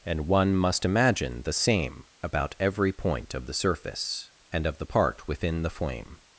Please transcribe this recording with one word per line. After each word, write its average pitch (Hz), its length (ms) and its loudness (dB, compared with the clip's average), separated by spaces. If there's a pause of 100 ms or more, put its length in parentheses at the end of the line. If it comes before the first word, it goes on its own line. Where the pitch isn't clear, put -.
And 78 220 -2
one 95 280 6
must 90 300 2
imagine 92 580 2
the 76 100 -2
same 80 520 0 (180)
about 73 360 -2
every 98 320 2
point 78 420 -4
of 64 120 -6
the 62 80 -8
surface - 760 -4 (200)
and 80 140 -2
of 78 120 -2
the - 80 -6
part - 440 0
within 82 340 -2
the 82 80 0
flame. 73 520 -8 (160)